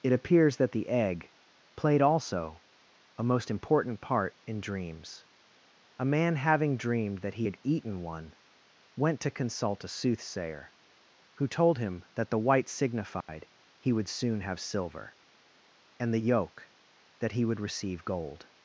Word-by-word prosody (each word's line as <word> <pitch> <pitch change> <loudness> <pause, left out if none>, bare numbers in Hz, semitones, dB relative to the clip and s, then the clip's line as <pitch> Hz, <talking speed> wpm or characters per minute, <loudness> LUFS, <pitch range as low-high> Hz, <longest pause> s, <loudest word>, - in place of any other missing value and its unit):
It 130 -1 +4
appears 155 0 +6
that 130 -2 +3
the 110 -3 -3
egg 100 -9 0 0.4
played 150 -2 +4
also 90 - +2 0.6
a - - -2
most 125 -1 +2
important 120 0 +1
part 115 -8 0
in 110 -2 -6
dreams. 90 -5 -8 0.7
A 130 - -1
man 160 +4 +3
having 155 0 +4
dreamed 115 -4 -1
that 100 +1 -6
he 115 +1 -2
had 100 -5 -2
eaten 115 - -1
one, 80 -2 -10 0.6
went 150 +2 +2
to 145 - -1
consult 115 -7 -3
a 95 - -10
soothsayer, 90 - -3 0.6
who 140 - 0
told 170 -2 +4
him 90 -6 -5
that 115 - -2
the 115 - +2
white 130 +3 +4
signified 105 - -4 0.3
he 130 - 0
would 110 -4 +1
soon 115 +2 -1
have 95 -3 -5
silver, 95 -5 -6 0.8
and 120 -2 0
the 110 - +2
yolk 115 -6 0 0.5
that - - -1
he 120 +2 +1
would 115 -2 -1
receive 95 -4 -5
gold. 90 -4 -6
115 Hz, 150 wpm, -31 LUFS, 95-130 Hz, 0.8 s, appears